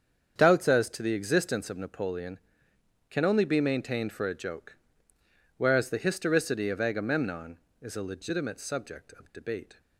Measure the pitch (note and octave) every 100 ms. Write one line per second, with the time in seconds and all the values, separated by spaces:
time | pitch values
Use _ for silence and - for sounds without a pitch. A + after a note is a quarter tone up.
0 | _ _ _ - D#3+ F3 - B2+ A2 -
1 | A2+ G#2+ G2 F3 E3+ A2+ - F#2 F#2+ -
2 | F#2+ F2+ F2+ F#2+ _ _ _ _ _ _
3 | _ C#3+ E3 G#3+ E3+ D3+ C#3+ C3 - A#2+
4 | A2 - G2+ F2 F#2+ E2 - - _ _
5 | _ _ _ _ _ _ C3 C3 A#2+ A2+
6 | F#3 - E3 D#3+ D#3 A#2 G2+ G2 A2+ G#2
7 | G#2+ D3+ A2+ E2+ E2 E2+ _ _ A#2 G#2+
8 | F#2+ F#2 - E3+ C3+ G2 - C#3 G#2 E2+
9 | - - - F#2+ A2+ G#2+ - - _